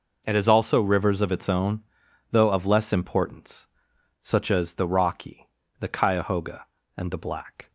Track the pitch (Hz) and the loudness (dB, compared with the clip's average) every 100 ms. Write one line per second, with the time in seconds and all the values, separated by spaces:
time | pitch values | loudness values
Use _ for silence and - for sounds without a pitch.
0 | _ _ - 104 104 110 110 131 101 101 | _ _ -2 0 4 4 4 0 2 2
1 | 104 98 98 90 - 92 98 107 _ _ | 2 0 -2 -2 -2 0 0 -4 _ _
2 | _ _ _ 113 110 95 95 104 107 95 | _ _ _ 2 4 2 2 2 2 -2
3 | 87 98 87 80 - - - _ _ _ | 0 -2 -2 -8 -18 -20 -20 _ _ _
4 | _ _ - 107 - 95 87 - 90 92 | _ _ -2 -2 2 0 0 -4 0 2
5 | 90 - - - _ _ _ _ 98 - | 0 -2 -18 -20 _ _ _ _ -10 0
6 | 101 92 85 90 87 - - _ _ - | 0 0 -2 -4 -4 -14 -18 _ _ -8
7 | 90 - 90 78 - - - | -6 -6 -6 -8 -12 -20 -20